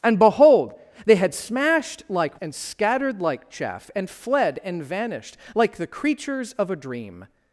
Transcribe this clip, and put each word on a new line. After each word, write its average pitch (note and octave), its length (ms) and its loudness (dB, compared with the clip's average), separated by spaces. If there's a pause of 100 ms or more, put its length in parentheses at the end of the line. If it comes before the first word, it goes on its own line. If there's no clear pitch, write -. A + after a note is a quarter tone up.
And A3+ 140 2
behold, A3 560 6 (320)
they A3 100 6
had F3+ 180 0
smashed C#4+ 760 -2
like E3+ 320 -2
and D#3 140 -10
scattered A#3+ 680 -2
like D#3 300 -4
chaff, G#2+ 460 -8
and F#3+ 140 -4
fled A#3 520 -2
and F3 220 -8
vanished F3+ 520 -8 (180)
like A3 220 2
the E3+ 100 -6
creatures C4+ 680 -6
of F#3+ 160 -4
a F#3+ 60 -4
dream! A#2 500 -12 (260)